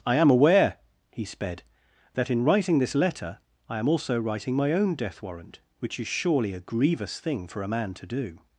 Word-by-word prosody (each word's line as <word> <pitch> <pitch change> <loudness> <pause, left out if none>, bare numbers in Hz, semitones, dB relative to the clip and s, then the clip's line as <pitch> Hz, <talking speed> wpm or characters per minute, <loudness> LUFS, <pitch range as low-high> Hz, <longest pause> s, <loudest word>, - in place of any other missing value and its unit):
"I 120 - +2
am 155 -1 +7
aware," 150 +9 +6 0.3
he - - -7
sped, 90 -1 -8 0.5
"that 125 0 -2
in 120 -1 +1
writing 175 +1 +4
this 130 +1 -1
letter 175 +5 -1 0.3
I 110 - -4
am 115 - -1
also 145 -6 +1
writing 115 +3 -3
my 140 +2 +1
own 190 0 +2
death 100 - -7
warrant, 85 -2 -12 0.2
which - - -6
is - - -5
surely 135 - 0
a 90 - -9
grievous 130 - -1
thing 130 - -4
for 100 +3 -8
a 100 - -6
man 110 -3 -3
to - - -14
do." 120 -9 -6
125 Hz, 205 wpm, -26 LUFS, 110-155 Hz, 0.5 s, am